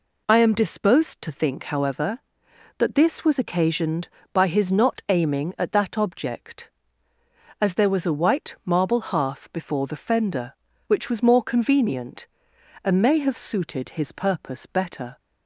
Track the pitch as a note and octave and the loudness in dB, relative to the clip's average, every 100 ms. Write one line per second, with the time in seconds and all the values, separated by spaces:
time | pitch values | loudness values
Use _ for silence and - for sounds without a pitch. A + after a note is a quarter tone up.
0 | _ _ - A3+ A3+ G#3 G#3+ - G3+ C#4 | _ _ 2 4 4 2 0 0 4 4
1 | D#4+ - - - D3+ C3 - C#3+ C#3 C3+ | 2 -6 -10 -2 -4 -4 -6 -2 -2 -2
2 | D#3+ A3 _ _ _ _ - _ A#3 - | -4 -6 _ _ _ _ -20 _ 0 4
3 | D#4+ - D#4+ C#4+ - F3 E3 D#3+ D#3+ D#3+ | 2 2 0 0 -2 0 0 2 -2 -2
4 | F3+ _ _ F#3 F#3+ F#3 F3+ F#3+ B3 - | -6 _ _ 0 2 2 2 2 2 0
5 | - F3 D#3+ C#3+ D#3 - - G#3 G3 - | 0 0 2 0 -4 -4 -2 0 -2 -2
6 | G#3 - C3 - - - - _ _ _ | -4 -4 -8 -8 -12 -18 -20 _ _ _
7 | _ _ _ _ - - G3+ F3+ G3+ F#3+ | _ _ _ _ -20 -2 -2 2 0 0
8 | F3 D3 F3 C4+ - - - F3 F#3 A#3+ | -2 0 0 0 -4 -10 0 0 2 -2
9 | - E3+ C3+ C#3 - E3+ - C#3+ C3+ D3 | 0 -2 -2 -6 -12 -12 -4 -4 -4 -6
10 | - A3+ G#3+ C3+ A#2+ _ _ _ _ G#3 | -2 -2 0 -4 -8 _ _ _ _ -2
11 | - A#3 A#3+ B3 - A#3+ A3 C#4 A3 C3 | 0 2 4 4 2 0 2 2 2 -2
12 | A#2+ - - _ _ _ _ - G3 F#3 | -8 -14 -18 _ _ _ _ -6 0 2
13 | A3+ D#4 C#4 - - G#3 F3 C3+ B2+ - | 4 2 0 -2 -2 -2 -2 -6 -6 -4
14 | D3 - G3 F3+ - B2+ - F#3 F#3 - | -6 -2 -2 -2 -6 -10 -4 -4 -4 -8
15 | B2 B2 _ _ | -12 -12 _ _